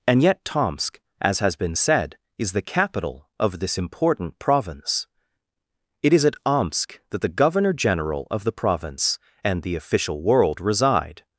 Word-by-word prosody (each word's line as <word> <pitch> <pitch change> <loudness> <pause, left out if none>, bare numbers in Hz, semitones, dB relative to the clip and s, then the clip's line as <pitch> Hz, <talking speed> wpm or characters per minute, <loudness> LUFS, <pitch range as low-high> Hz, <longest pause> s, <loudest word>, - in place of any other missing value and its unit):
And 125 +1 +6
yet 185 +4 +4
Tomsk, - - -2 0.2
as 100 -1 +2
has 100 -5 +1
been 80 0 -4
said, - - +2 0.2
is 105 -5 -2
the 100 0 -1
capital 70 -4 -2
of 95 -5 -1
this 95 -1 -2
important 95 - -2
province. 90 - 0 1.0
It 145 +3 +5
is 165 -4 +7
at 150 - +4
Omsk 140 - 0
that - - -5
the - - 0
Governor 190 +7 +3
General 75 - -1
of - - -4
the - - 0
province 75 -5 0 0.3
and 95 -4 0
the 90 -2 -4
official 75 -1 -2
world 75 - +3
reside. 105 +8 +1
100 Hz, 160 wpm, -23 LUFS, -, 1.0 s, is